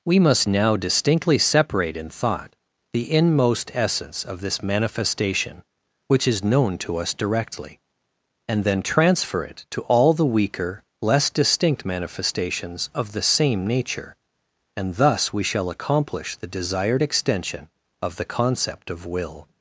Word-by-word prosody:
We 175 +1 +3
must 135 - +5
now 105 +2 +3
distinctly 145 - +3
separate 100 - +3
in 80 0 -9
thought - - -4 0.4
the 120 +5 -3
inmost 150 -8 +3
essence - - -2
of 95 -2 -10
this 95 0 -3
manifestation 105 -1 -1 0.5
which 135 -1 +3
is 115 -6 +1
known 110 -4 +2
to 85 - -6
us 85 +3 -2
directly, 110 +2 -4 0.7
and 105 -2 -1
then 100 -2 +1
transfer 170 - +2
it - - -15
to - - -5
all 125 +7 +5
the 160 0 +1
weaker, 100 -6 -1 0.2
less 140 +7 +3
distinct 150 0 +2
manifestations 90 -2 -3
of 120 -5 -4
the 105 0 -5
same 110 -4 +3
nature, 125 +2 -3 0.6
and 95 -3 -5
thus 135 -4 +3
we 100 -1 -2
shall 90 -1 -1
accomplish 145 - -3
the - - -11
desired 95 +8 -1
extension 150 - -1 0.3
of - - -6
the - - -4
concept 120 -5 -2
of 85 -1 -10
will. 80 -4 -7
105 Hz, 145 wpm, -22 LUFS, 95-140 Hz, 0.7 s, must